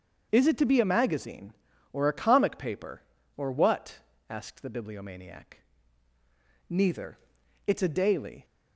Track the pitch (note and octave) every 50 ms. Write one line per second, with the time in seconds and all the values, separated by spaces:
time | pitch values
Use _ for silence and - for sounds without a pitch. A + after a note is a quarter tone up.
0 | _ _ _ _ _ _ - A#3+ C4 D#4 C4+ - D4+ A3+ C4+ B3+ G#3+ F#3 F3+ G#3+
1 | C4 G#3 E3 C3 - A2+ E2 - G2+ G#2 - _ _ _ _ _ _ _ - C#3
2 | C#3+ D3 D3 - - A3 B3 C#4 A#3 D#3+ - - - B2 G2+ - D#2+ D#2+ C#2 -
3 | _ _ _ _ _ _ _ - C#3+ C3+ B2+ C3+ F3 A3 G3+ - - - - -
4 | _ _ _ _ _ _ A2+ G#2+ - - _ - - C3 A2 B2 G#2+ G#2 G#2+ G2+
5 | G2 G2+ F#2 F#2 F2+ F2+ F2+ D#2 - _ - _ _ _ _ _ _ _ _ _
6 | _ _ _ _ _ _ _ _ _ _ _ _ _ _ E3+ F3+ G3 F#3 C3+ A2
7 | F#2 E2 - _ _ _ _ _ _ _ _ _ _ - G3 - G3 E3 C#3+ F#3
8 | F#3 G#3+ G3 D3+ G#2 F2+ A#1+ - - _ _ _ _ _ _